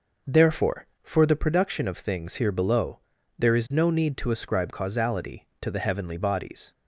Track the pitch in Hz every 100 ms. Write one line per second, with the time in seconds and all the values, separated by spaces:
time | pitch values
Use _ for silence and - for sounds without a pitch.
0 | _ _ - 147 160 - 92 - - _
1 | - 156 156 151 160 170 190 - 113 90
2 | - 92 80 - 110 95 95 117 78 -
3 | _ _ _ - 120 117 113 143 170 160
4 | 156 139 123 113 - 101 90 - 98 110
5 | 117 98 65 65 _ _ 120 98 107 95
6 | 90 85 101 95 - - - _